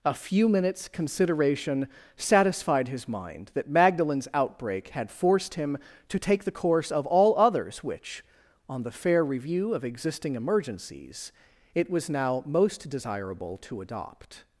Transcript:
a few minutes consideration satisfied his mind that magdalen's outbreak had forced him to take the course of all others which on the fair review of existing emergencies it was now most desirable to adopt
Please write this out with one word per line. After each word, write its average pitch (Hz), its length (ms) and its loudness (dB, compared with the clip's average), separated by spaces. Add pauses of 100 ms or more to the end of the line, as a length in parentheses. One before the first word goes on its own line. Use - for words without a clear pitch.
a 143 120 2
few 220 340 2
minutes 190 380 2
consideration 147 1000 0 (300)
satisfied 180 720 4
his 127 200 -8
mind 92 460 -8
that 143 160 -4
magdalen's 160 640 4
outbreak 117 560 -2
had 110 220 -8
forced 190 420 2
him 143 240 -4 (320)
to - 80 -4
take 202 260 0
the 190 80 -2
course 165 400 0
of 147 140 0
all 190 320 6
others 170 460 2
which - 400 -8 (440)
on 135 140 -8
the 117 80 -6
fair 170 340 2
review 160 520 -2
of 131 100 -6
existing 156 500 -6
emergencies 113 960 -6 (440)
it 170 140 0
was 170 200 -2
now 131 380 -2
most 165 420 0
desirable 98 680 -6
to 110 220 -10
adopt - 600 -12 (160)